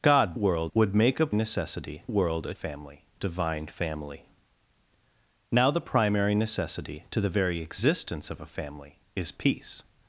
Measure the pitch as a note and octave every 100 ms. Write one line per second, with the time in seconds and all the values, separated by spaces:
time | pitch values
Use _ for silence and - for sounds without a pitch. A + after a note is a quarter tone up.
0 | D3 C#3+ G2+ E2 G2+ E2 E2 A2 G#2+ G#2
1 | A#2 C3 D#3 G#2+ A2 - D#2 - D2+ D2+
2 | - G#2 F2 E2 D#2+ - E2 D2 C#2+ D2
3 | _ _ G2 E2+ E2 D#2 D#2 - E2 D#2
4 | D2 C#2 - _ _ _ _ _ _ _
5 | _ _ _ _ _ A#2+ B2+ D3+ - B2
6 | G#2+ G#2 G2+ G#2 A2 - E2 - D#2 D2+
7 | - A2+ G2 F#2+ F#2 E2+ D#2+ - A#2+ F3+
8 | - D#2+ - D#2 D2+ - D2 D2 C#2+ _
9 | _ - F2 - C#3+ - - - - _